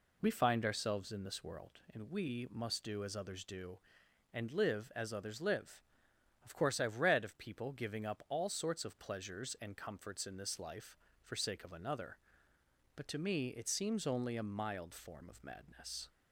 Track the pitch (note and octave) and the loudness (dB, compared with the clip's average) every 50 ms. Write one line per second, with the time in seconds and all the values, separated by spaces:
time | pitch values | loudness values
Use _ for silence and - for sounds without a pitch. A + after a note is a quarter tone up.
0 | _ _ _ _ - A3 - - - A#2+ A#2 A#2 A2 G#2+ A2 - - A2 G#2 G2+ | _ _ _ _ 4 4 6 8 8 8 8 8 6 4 2 4 4 4 2 2
1 | F#2+ - A2 G2+ F#2+ F#2+ - - - E2 E2+ - - - _ - - - - A2+ | 0 -2 -4 -4 -4 -4 -6 -6 -6 -6 -6 -6 -10 -12 _ -20 -20 -12 -10 -10
2 | G#2+ A#2+ E3 G#3 F#3 C3+ A#2+ A#2+ B2 - - A2 A#2 A2+ - - - A2 G#2 G#2 | -8 -2 -2 0 0 0 0 -2 -2 -4 -2 -2 0 0 0 -2 0 0 0 0
3 | G2+ G2+ F#2 G#2 G2 F#2+ F#2+ F#2+ - - G2+ F#2 F#2 F2+ F#2 - _ - - - | 0 0 -2 -2 -2 -4 -6 -8 -6 -6 -6 -6 -4 -6 -8 -10 _ -20 -20 -20
4 | - _ _ _ _ _ - A#2 A#2 A2+ C#3+ F#3+ G#3+ E3 A2 G#2 A2+ B2+ - - | -20 _ _ _ _ _ -2 -2 -2 0 2 4 4 6 4 2 -2 -4 -4 -2
5 | A2+ G#2+ A2 G#2 G2+ G#2+ G#2+ A#2 D#3+ G#3 F#3+ A#2+ G2+ - - - _ _ _ _ | -2 -2 -2 -4 -4 -4 -6 0 2 2 2 2 0 -8 -16 -20 _ _ _ _
6 | _ _ _ _ _ _ _ _ - - - - D#3+ C#3 B2+ - C3 A2+ G#2+ A#2 | _ _ _ _ _ _ _ _ -18 -16 0 4 4 4 4 4 2 2 2 4
7 | D3+ F#3 D#3+ B2 G#2 G#2 - - - A#2 G2+ - A#2 C3+ C#3 B2+ A#2+ G#2+ G2+ A2 | 6 8 8 8 6 0 -8 -10 -10 -10 -4 -4 -4 -4 -2 -2 -2 0 0 0
8 | G#2+ G#2+ G#2+ _ - _ C#3 D#3 F3 G3+ - - - D#3+ E3 - - G#2 - _ | 0 -2 -2 _ -4 _ 0 0 0 0 0 0 0 0 0 0 -2 -6 -6 _
9 | - - G2+ F#2+ F#2+ G2 F2+ F#2+ B2+ C3 - - A2+ G#2 G2 - - A2+ G#2 F#2 | -4 -4 -4 -4 -2 -4 -4 -4 -4 -4 -4 -6 -6 -8 -6 -6 -6 -6 -6 -6
10 | - G#2 G2 - - G2 F#2+ F#2+ G2 - - - F2+ D#2+ E2 - - - - _ | -6 -6 -4 -4 -4 -4 -4 -4 -2 -4 -2 -2 -4 -6 -6 -8 -10 -12 -18 _
11 | - - _ _ _ - B2 - - A2+ G2 - - F#2 F2 E2+ F2 C3 D3 A2+ | -20 -20 _ _ _ -4 -2 0 0 0 0 -4 -6 -10 -10 -6 -2 -2 -2 -2
12 | F2+ - - _ _ - - - - _ _ _ _ _ _ _ _ _ _ - | -4 -8 -10 _ _ -20 -20 -20 -20 _ _ _ _ _ _ _ _ _ _ -10
13 | C#3 - - D3 E3 G3+ G3 D3+ B2+ B2 - A#2+ A#2 - - - G3 G#3+ A3+ G#3 | -6 -4 -2 0 2 2 2 2 2 0 -2 -2 -2 0 0 2 2 2 2 2
14 | - D3+ B2+ B2 B2 A#2+ A#2 A#2 A2 G#2 G2+ G2+ G#2+ G#2+ G2+ F#2 F2 F2+ - - | 4 4 4 4 2 2 2 0 0 0 0 0 0 0 0 -2 -4 -6 -10 -12
15 | - F#2+ E2 D2 E2 F2 - - - C2+ A1+ - - - - - - - - - | -12 -12 -12 -12 -12 -14 -14 -10 -8 -8 -8 -8 -10 -16 -18 -14 -10 -8 -6 -6
16 | - - _ _ _ _ | -8 -10 _ _ _ _